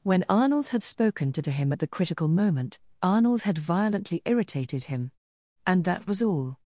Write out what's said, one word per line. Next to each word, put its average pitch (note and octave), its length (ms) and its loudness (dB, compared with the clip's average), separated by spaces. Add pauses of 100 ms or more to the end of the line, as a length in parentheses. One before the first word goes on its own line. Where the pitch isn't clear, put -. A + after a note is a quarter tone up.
When F#3 240 2
Arnold C4+ 420 2
had A#3+ 140 -2
spoken D#3 520 0
to D3+ 80 -4
to D3 100 -4
him C#3 220 0
at C#3+ 100 -2
the D#3 80 -2
critical E3 400 -2
moment, D#3+ 520 0 (220)
Arnold A3+ 420 2
had F#3+ 140 0
violently F#3 680 -2
irritated D3 600 -2
him; B2+ 260 -4 (540)
and F3+ 200 2
that F3+ 200 -2
was G3+ 160 -2
all. C#3+ 380 -2 (200)